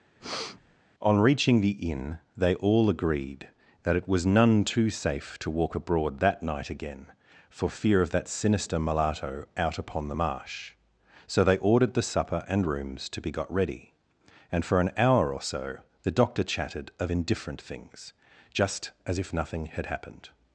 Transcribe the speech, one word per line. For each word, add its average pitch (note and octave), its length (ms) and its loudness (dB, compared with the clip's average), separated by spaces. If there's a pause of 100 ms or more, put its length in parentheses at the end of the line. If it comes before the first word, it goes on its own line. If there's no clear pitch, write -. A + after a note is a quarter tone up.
(1000)
On G#2 180 6
reaching B2 420 6
the G2 300 0
inn C#2+ 280 -6 (160)
they F2+ 200 2
all G#2+ 340 4
agreed D2 600 -2 (340)
that E2+ 140 2
it F2+ 120 -4
was F2+ 160 2
none G#2+ 400 6
too A2+ 240 0
safe - 500 -6
to E2 120 -6
walk D#2+ 240 -2
abroad D#2 460 -2
that F#2+ 200 2
night D2+ 300 -6
again, D2 420 -12 (380)
for - 180 -4
fear G#2 320 2
of E2+ 100 2
that - 160 -2
sinister G2+ 520 0
mulatto D#2 680 -2 (120)
out E2 200 -2
upon D#2 320 -8
the D2 60 -6
Marsh, D#2 640 -6 (520)
so - 160 2
they F#2 140 6
ordered A2+ 380 2
the A#2 80 2
supper E2+ 440 -2
and F#2+ 180 0
rooms C#2 460 -4
to - 140 -10
be D#2+ 80 -4
got C#2+ 200 -6
ready, E2 440 -4 (560)
and - 160 0
for F#2 140 4
an F2 180 2
hour A2 340 4
or C#2+ 80 -8
so C2+ 380 -8 (240)
the F#2+ 80 0
Doctor A2 320 2
chatted - 560 -6
of F2 120 -4
indifferent E2+ 520 -2
things, - 520 -16 (380)
just - 400 -2 (160)
as F2+ 100 -2
if F#2 160 -6
nothing D#2+ 340 -4
had - 200 -8
happened. - 440 -10 (240)